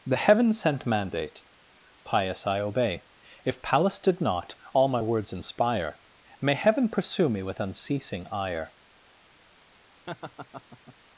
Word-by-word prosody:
The 130 Hz, -1 st, +1 dB
heaven 215 Hz, -, +6 dB
sent 160 Hz, -11 st, 0 dB
mandate 105 Hz, -6 st, -3 dB, 0.6 s
pious 95 Hz, +1 st, -1 dB
I 100 Hz, 0 st, +1 dB
obey. 105 Hz, +3 st, -1 dB, 0.4 s
If -, -, -3 dB
Pallas 195 Hz, -, +3 dB
did 190 Hz, -2 st, +2 dB
not 90 Hz, -, -2 dB, 0.2 s
all 135 Hz, 0 st, +6 dB
my 125 Hz, -3 st, -1 dB
words 110 Hz, -1 st, -1 dB
inspire, 110 Hz, +6 st, -1 dB, 0.4 s
May 140 Hz, +1 st, +3 dB
heaven 220 Hz, -, +3 dB
pursue 195 Hz, -5 st, +1 dB
me 105 Hz, -6 st, -2 dB
with 95 Hz, +2 st, -8 dB
unceasing 105 Hz, -1 st, -2 dB
ire 90 Hz, -5 st, -5 dB
120 Hz, 120 wpm, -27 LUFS, 100-160 Hz, 0.6 s, heaven